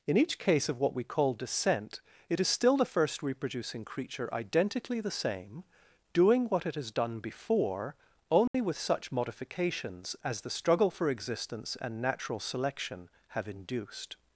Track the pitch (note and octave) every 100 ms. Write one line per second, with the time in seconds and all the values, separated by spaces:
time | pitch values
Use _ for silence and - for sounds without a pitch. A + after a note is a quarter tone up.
0 | - F3 E4+ - - D3+ - B2 C#3 B2+
1 | A#2 - C#3 A2 C3 - G3 B2+ G#2 -
2 | _ - _ E3+ F#3 - A#3+ C#4 B3 F3+
3 | D3+ - C#3+ C3 C3+ B2+ - A#2 G#2+ -
4 | C3 - A#2+ A2+ G#2+ D#3+ G3+ B3+ - A#3
5 | G3+ - B2+ F#2+ G2 C3 - _ _ _
6 | _ E3+ F#3 B3 A#3+ F3+ F3 D3+ A2+ A#2
7 | A#2 A2+ G#2+ - - A3 A2 F#2+ A#2 -
8 | _ _ _ E3 A#3+ C4 G#3 D3+ - E3+
9 | - B2+ A#2+ - C3 - F3+ - A2 F2+
10 | F2+ - C#3 A#2 A#2+ - - E3+ G3 -
11 | D#3+ B2 - A2 - A2+ - - B2 A2
12 | B2 - - B2+ - B2+ C#3 - - F#2
13 | F2 _ _ A2+ G#2 G2 F#2 B2 G#2 -
14 | - - _